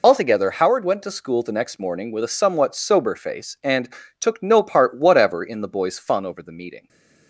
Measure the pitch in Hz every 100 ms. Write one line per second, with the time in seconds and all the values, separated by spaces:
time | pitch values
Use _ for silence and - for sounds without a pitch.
0 | 226 277 143 104 95 - 165 254 180 202
1 | 196 - - 120 120 110 123 - 95 90
2 | 113 107 113 - 196 165 135 - - 196
3 | 110 90 - - - - 139 131 120 -
4 | - _ 226 220 190 220 - 156 127 120
5 | 165 151 101 85 - 110 101 98 92 -
6 | - 110 95 85 85 82 87 58 _ _
7 | _ _